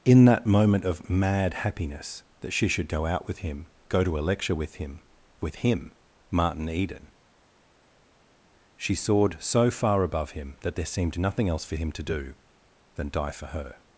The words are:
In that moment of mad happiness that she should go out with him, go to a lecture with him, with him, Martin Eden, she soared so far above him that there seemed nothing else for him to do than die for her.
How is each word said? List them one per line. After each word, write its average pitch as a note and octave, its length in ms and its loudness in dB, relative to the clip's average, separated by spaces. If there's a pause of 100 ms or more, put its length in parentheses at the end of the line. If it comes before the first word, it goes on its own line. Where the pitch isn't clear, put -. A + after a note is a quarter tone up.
In B2+ 220 10
that A#2+ 220 6
moment G2+ 360 6
of F2+ 280 -4
mad F#2+ 420 2
happiness - 680 -8 (160)
that - 140 -8
she - 140 0
should F2 200 -2
go D#2+ 180 -2
out E2+ 220 -2
with F#2 120 -8
him, D2+ 300 -8 (180)
go F#2 160 2
to D#2 140 -2
a D2+ 80 -2
lecture F#2+ 300 -2
with D#2 200 -6
him, D2 260 -10 (380)
with - 160 -6
him, - 380 -2 (380)
Martin E2 380 -2
Eden, E2+ 420 -6 (1700)
she - 180 -2
soared G#2 460 2
so A#2+ 280 2
far G2+ 340 0
above D#2 280 -4
him C#2+ 300 -12
that F2 140 -4
there E2 100 -4
seemed E2+ 340 -4
nothing G2 300 -2
else D#2+ 160 -4
for D#2+ 100 -8
him D2+ 160 -4
to D#2 120 -10
do C#2 320 -8 (600)
than D2 140 -6
die D2 220 -4
for - 160 -14
her. C#2+ 280 -10 (220)